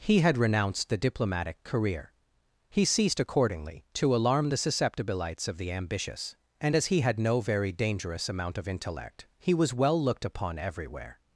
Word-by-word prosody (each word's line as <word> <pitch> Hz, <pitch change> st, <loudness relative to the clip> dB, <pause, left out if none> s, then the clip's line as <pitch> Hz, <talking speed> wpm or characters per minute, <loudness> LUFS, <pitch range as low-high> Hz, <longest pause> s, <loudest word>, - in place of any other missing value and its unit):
He 210 Hz, -3 st, +6 dB
had 165 Hz, -7 st, +5 dB
renounced 105 Hz, -4 st, +2 dB
the 110 Hz, -, +1 dB
diplomatic 90 Hz, -9 st, -2 dB
career; 105 Hz, -, -2 dB, 0.6 s
he 200 Hz, -, +3 dB
ceased 200 Hz, -1 st, +4 dB
accordingly 95 Hz, -, -1 dB
to 140 Hz, -5 st, +3 dB
alarm 130 Hz, +6 st, +3 dB
the 140 Hz, -, 0 dB
susceptibilites 85 Hz, -8 st, -1 dB
of 100 Hz, -5 st, -6 dB
the 90 Hz, -1 st, -5 dB
ambitious; 90 Hz, -1 st, -5 dB, 0.2 s
and 150 Hz, 0 st, +1 dB
as 160 Hz, -, +4 dB
he 185 Hz, -5 st, +3 dB
had 120 Hz, -4 st, +1 dB
no 115 Hz, +2 st, +2 dB
very 100 Hz, -5 st, 0 dB
dangerous 95 Hz, -3 st, -2 dB
amount 90 Hz, -2 st, -5 dB
of -, -, -6 dB
intellect, 95 Hz, -2 st, -8 dB
he 180 Hz, -, +2 dB
was 165 Hz, -7 st, +2 dB
well 145 Hz, +5 st, +3 dB
looked 125 Hz, -5 st, -1 dB
upon -, -, -5 dB
everywhere. -, -, -9 dB
110 Hz, 170 wpm, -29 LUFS, 95-140 Hz, 0.6 s, He